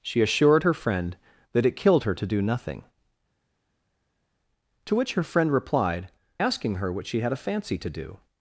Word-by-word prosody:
She 120 - -1
assured 150 +8 +5
her 175 -2 +4
friend 90 - -3 0.4
that 120 +1 +3
it 125 - +3
killed 170 -10 +4
her 100 -4 -1
to 100 - -5
do 100 +1 -1
nothing: 115 +5 -4 2.0
to 210 - -1
which 260 +2 0
her 180 -4 0
friend 165 -2 +1
replied 90 -9 -1 0.2
asking 105 -4 -1
her 95 -1 -3
what 100 - -6
she 115 - -3
had 120 +2 -1
a 135 - -6
fancy 210 0 -4
to - - -8
do. - - -11
120 Hz, 180 wpm, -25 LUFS, 100-160 Hz, 2.0 s, assured